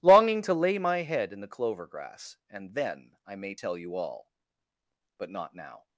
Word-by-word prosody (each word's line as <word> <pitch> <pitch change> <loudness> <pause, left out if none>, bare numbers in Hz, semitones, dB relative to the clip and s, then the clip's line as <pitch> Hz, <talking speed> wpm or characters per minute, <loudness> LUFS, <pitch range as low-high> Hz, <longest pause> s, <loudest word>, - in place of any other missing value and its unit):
longing 215 +5 +10
to 190 - +2
lay 180 +4 +3
my 175 -2 +1
head 160 -9 -2
in 100 - -13
the 105 - -11
clover 105 -6 -4
grass, - - -13
and 100 -2 -14
then 65 -2 -4
I 100 - -12
may 100 0 -9
tell 90 - -5
you 90 +1 -10
all 90 - -7 0.9
but - - -8
not - - -9
now." - - -16
105 Hz, 190 wpm, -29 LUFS, -, 0.9 s, longing